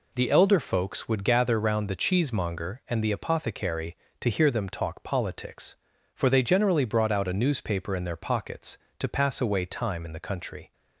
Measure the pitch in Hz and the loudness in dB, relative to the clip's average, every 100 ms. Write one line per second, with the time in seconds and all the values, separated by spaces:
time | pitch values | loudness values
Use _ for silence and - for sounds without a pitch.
0 | _ 123 127 147 190 185 - 92 95 - | _ -2 4 6 6 4 2 0 0 -4
1 | - 110 101 120 123 113 107 107 101 95 | -2 0 4 2 4 2 2 0 -2 -2
2 | - 180 147 110 87 85 85 120 - 117 | 0 0 2 0 -2 -2 -6 -8 -4 -2
3 | 107 101 - 165 - - 92 82 82 - | 0 -2 -2 -2 -2 -4 -4 -2 -6 -10
4 | _ _ 120 107 151 117 98 - 87 - | _ _ -2 2 2 2 -4 -4 -4 -4
5 | - 135 104 - - - - - _ _ | -4 -2 -2 -4 -10 -8 -8 -8 _ _
6 | _ - 131 131 127 190 208 165 120 113 | _ -2 2 4 4 2 4 2 2 2
7 | 110 101 95 92 135 139 - 98 - 92 | 2 0 0 2 0 0 -2 -2 -2 -2
8 | 90 82 - 120 - - - - _ _ | -2 -6 -2 -2 -2 -8 -6 -8 _ _
9 | 131 - 139 - 117 98 87 - 113 87 | -4 0 0 2 2 0 0 -4 -4 -4
10 | 82 80 - 92 - 82 80 _ _ _ | -6 -8 -6 -6 -6 -12 -16 _ _ _